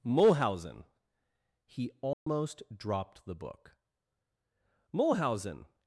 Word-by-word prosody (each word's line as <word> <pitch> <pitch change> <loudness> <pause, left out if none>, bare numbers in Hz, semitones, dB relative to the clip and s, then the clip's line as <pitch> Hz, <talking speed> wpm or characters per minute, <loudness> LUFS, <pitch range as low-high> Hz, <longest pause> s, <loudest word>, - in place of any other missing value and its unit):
Mulhausen! 120 - +4 0.8
He 125 -1 -6
almost 150 +2 -3
dropped 95 -3 -5
the 95 - -9
book. 80 - -15 1.2
Mulhausen! 100 - 0
115 Hz, 70 wpm, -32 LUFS, 95-145 Hz, 1.2 s, Mulhausen